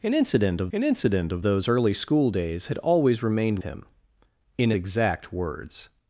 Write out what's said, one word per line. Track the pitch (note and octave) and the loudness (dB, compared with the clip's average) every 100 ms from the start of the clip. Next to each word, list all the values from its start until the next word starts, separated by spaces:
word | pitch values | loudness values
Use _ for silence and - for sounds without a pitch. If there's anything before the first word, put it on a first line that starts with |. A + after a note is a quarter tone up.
An | G#3 | 0
incident | D4+ C#4 A#2+ G2+ F2 | 0 2 2 2 0
of | F#2 | -2
an | G3+ | -2
incident | D4 C4 A#2 G2 E2 | 0 0 2 0 0
of | F2 | -2
those | G2+ G2 F#2+ | 0 0 2
early | A#2+ A2+ | 2 2
school | G2 - D3+ C3+ | 0 0 2 2
days | F#2+ E2+ E2+ - | 0 -2 -4 -6
had | - | -4
always | D#3+ F3 C#3 A2+ | 2 4 4 2
remained | A2+ A2 A2 G#2 | 0 0 0 -2
him, | F2 - - _ _ _ _ _ _ - | -4 -12 -16 _ _ _ _ _ _ -2
in | A#2 | 2
exact | G#2 F#2 G2+ A2 E2 - | 2 -2 0 0 0 -6
words. | F2+ E2+ D2 - - - _ | -6 -6 -6 -12 -14 -16 _